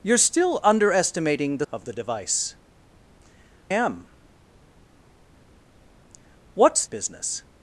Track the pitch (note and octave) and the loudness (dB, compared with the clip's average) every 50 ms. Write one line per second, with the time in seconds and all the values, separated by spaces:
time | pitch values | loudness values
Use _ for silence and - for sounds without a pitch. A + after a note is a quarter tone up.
0 | - F#3 A#3+ A3+ - - - E4 F4+ F4+ D#4+ - - G#3 A3 A3 G#3 G3+ F3 F#3+ | 2 2 4 4 4 2 2 2 0 2 0 2 4 4 4 4 2 2 2 2
1 | E3+ - - F3 D#3+ D3+ D3 C#3 D3 C#3+ C#3+ B2+ D3 - - G#2+ - - - A#2+ | 0 0 -2 -2 -2 -2 0 0 -2 -4 -2 -4 -4 -6 -6 -10 -10 -10 -10 -8
2 | G#2+ A#2 A#2 G#2+ F#2 - - - - - - - _ _ _ - _ _ _ - | -6 -6 -6 -6 -4 -4 -4 -4 -4 -6 -10 -16 _ _ _ -20 _ _ _ -20
3 | - _ - _ - - - - - - - _ - - F#3+ A3 A#3+ C#3 G2 F2 | -20 _ -20 _ -20 -20 -20 -20 -20 -20 -20 _ -8 -4 -2 0 0 -2 -4 -8
4 | - - - - - - _ _ _ _ _ - - - _ - - _ _ - | -16 -20 -20 -20 -20 -20 _ _ _ _ _ -20 -20 -20 _ -20 -20 _ _ -20
5 | _ - _ _ - _ - - - - - - _ _ _ - - - - - | _ -20 _ _ -20 _ -20 -20 -20 -20 -20 -20 _ _ _ -20 -20 -20 -20 -20
6 | _ - - - _ - - _ _ - - F#3 A#3+ D#4 - - - - - G#2 | _ -20 -20 -20 _ -20 -20 _ _ -12 2 4 4 4 4 0 -6 -6 -10 -10
7 | - - - - - - - - - - - _ | -10 -12 -10 -10 -10 -10 -10 -10 -14 -20 -20 _